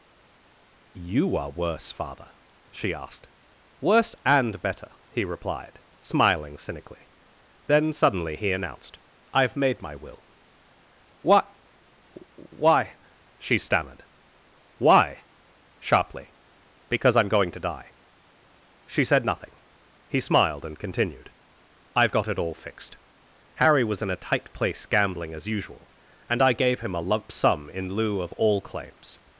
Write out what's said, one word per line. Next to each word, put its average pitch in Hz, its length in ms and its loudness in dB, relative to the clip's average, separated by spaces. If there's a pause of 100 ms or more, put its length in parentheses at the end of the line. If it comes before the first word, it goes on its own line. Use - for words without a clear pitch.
(920)
"You 90 440 -2
are 71 140 -4
worse, 82 400 -4
father?" - 400 -10 (400)
she 92 220 -6
asked. - 360 -12 (520)
"Worse 214 340 2 (100)
and 123 360 2
better," - 300 -4 (200)
he 113 140 -2
replied, 85 560 -6 (200)
smiling 85 560 0
cynically. - 520 -12 (580)
Then 151 260 2
suddenly 87 440 0
he 98 140 -2
announced: 92 480 -6 (340)
"I've 131 220 2
made 135 260 0
my 73 140 -10
will." 69 340 -16 (920)
"What 190 340 4 (800)
why" - 600 0 (400)
she 113 220 0
stammered. 73 460 -2 (720)
"Why?" 123 420 4 (600)
sharply. - 540 0 (560)
"Because 120 260 2
I'm 101 140 4
going 98 240 2
to 92 60 -12
die." 82 340 -6 (920)
She - 200 0
said 135 200 2
nothing. - 320 -4 (500)
He 127 120 -2
smiled 92 460 2
and 78 140 -10
continued: 92 540 -4 (640)
"I've 117 180 4
got 104 160 0
it 98 120 -2
all 82 160 -2
fixed. - 420 -14 (580)
Harry 143 280 4
was 107 180 -2
in 101 100 -2
a 92 60 -4
tight - 360 -6
place - 320 -4
gambling 90 480 -2
as 80 140 -10
usual - 440 -8 (380)
and 120 120 0
I 131 120 4
gave 127 280 0
him 98 140 -4
a 85 60 -2
lump 101 320 -2
sum 78 380 0
in 92 240 -6
lieu 104 260 0
of 87 140 -6
all 107 280 2
claims. - 580 -12 (200)